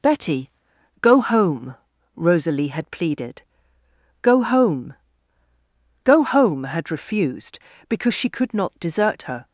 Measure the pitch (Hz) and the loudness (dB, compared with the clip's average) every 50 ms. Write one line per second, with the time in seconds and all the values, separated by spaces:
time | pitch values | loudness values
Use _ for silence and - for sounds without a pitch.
0 | - 285 302 - - - 147 131 131 _ _ _ _ _ _ _ _ _ _ _ | 2 0 0 0 -2 -2 -2 -4 -4 _ _ _ _ _ _ _ _ _ _ _
1 | - 233 247 277 220 - 226 226 208 175 147 117 123 127 135 _ _ _ _ _ | 4 6 6 6 4 2 2 2 2 2 0 -4 -8 -14 -16 _ _ _ _ _
2 | _ _ _ - 165 170 175 165 - 165 147 139 147 139 135 160 156 _ - - | _ _ _ -2 2 2 2 2 0 -2 -2 -2 -2 -4 -4 -8 -10 _ -8 -6
3 | 175 165 147 - 123 120 - - _ _ _ _ _ _ _ _ _ _ _ _ | -4 -4 -4 -4 -8 -12 -12 -18 _ _ _ _ _ _ _ _ _ _ _ _
4 | _ _ _ _ - 247 247 254 233 220 247 254 254 208 151 131 120 127 - _ | _ _ _ _ 2 4 4 4 2 2 2 2 2 2 0 -4 -8 -12 -18 _
5 | _ _ _ _ _ _ _ _ _ _ _ _ _ _ _ _ _ _ _ _ | _ _ _ _ _ _ _ _ _ _ _ _ _ _ _ _ _ _ _ _
6 | _ - 277 320 285 - - 277 269 202 151 135 135 131 139 165 156 - 165 143 | _ 4 4 4 4 2 2 4 4 4 0 -2 -6 -6 -6 -6 -4 -4 -8 -8
7 | - - 214 214 180 131 127 - - - - - _ _ - _ _ _ 233 - | -6 -6 -2 -2 -2 -2 -4 -8 -12 -14 -16 -18 _ _ -20 _ _ _ -6 -2
8 | - 247 - - - - - - 254 - - 208 190 - _ _ - 170 156 - | 0 -2 -2 0 -4 -4 -2 -4 -4 -2 -2 -4 -4 -4 _ _ -6 -4 0 0
9 | 208 214 - - - - 127 120 123 _ | 0 0 0 -4 -10 -10 -10 -10 -10 _